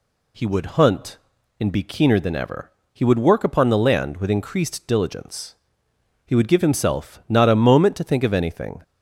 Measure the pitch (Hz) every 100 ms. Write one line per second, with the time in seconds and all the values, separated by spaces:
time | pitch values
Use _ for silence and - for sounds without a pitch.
0 | _ _ _ - 110 95 85 - 143 92
1 | - - _ _ _ _ 107 101 - -
2 | 147 104 87 78 62 50 - _ _ _
3 | 120 117 131 220 160 - 127 107 123 92
4 | 69 76 98 104 - 190 165 - - 113
5 | 87 - - - - _ _ _ _ _
6 | _ _ _ 120 113 175 170 - 98 67
7 | - - _ 110 117 110 120 139 196 -
8 | 165 131 123 98 85 - 55 - _ _